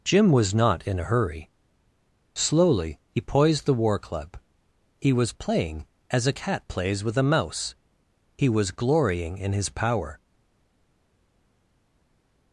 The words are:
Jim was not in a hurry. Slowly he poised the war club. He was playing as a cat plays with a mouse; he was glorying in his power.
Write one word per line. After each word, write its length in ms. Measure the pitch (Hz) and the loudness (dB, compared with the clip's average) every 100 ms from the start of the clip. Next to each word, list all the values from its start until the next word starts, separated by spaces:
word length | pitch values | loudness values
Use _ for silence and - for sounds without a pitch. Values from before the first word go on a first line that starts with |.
Jim 280 | - 185 214 | 2 4 6
was 220 | 135 101 | 4 4
not 340 | 107 113 85 - | 2 2 2 -2
in 120 | 90 | -4
a 60 | |
hurry. 460 | 87 120 95 82 - _ _ _ _ _ _ _ _ | 0 0 -2 -6 -16 _ _ _ _ _ _ _ _
Slowly 680 | - - 151 180 107 80 76 _ | -6 0 4 4 2 -2 -10 _
he 100 | 131 | -8
poised 440 | - 139 156 151 | 0 2 2 2
the 80 | - | 0
war 260 | 123 113 101 | 0 0 -2
club. 400 | - 80 76 - _ _ _ _ _ _ | -4 -10 -10 -18 _ _ _ _ _ _
He 100 | 139 | 0
was 220 | 123 120 | 2 0
playing 540 | - - 220 85 78 - _ _ | -4 -4 -2 -2 -8 -14 _ _
as 160 | 127 | -2
a 80 | 123 | -2
cat 380 | 135 - 170 - | -4 -6 -6 -6
plays 340 | - 92 101 | -4 -2 -2
with 140 | 107 113 | -2 0
a 60 | |
mouse; 520 | 135 156 82 - - - _ _ _ _ _ - | 2 0 -2 -8 -10 -12 _ _ _ _ _ -2
he 140 | 135 | 2
was 220 | 110 98 | 2 0
glorying 680 | - 120 160 120 87 82 95 | -2 0 2 2 -2 -6 -6
in 160 | 98 | -2
his 160 | 101 95 | -2 -4
power. 500 | - 110 117 82 - _ _ _ _ _ _ _ _ _ _ _ _ _ _ _ _ _ _ _ _ _ _ _ | -4 -2 -2 -6 -14 _ _ _ _ _ _ _ _ _ _ _ _ _ _ _ _ _ _ _ _ _ _ _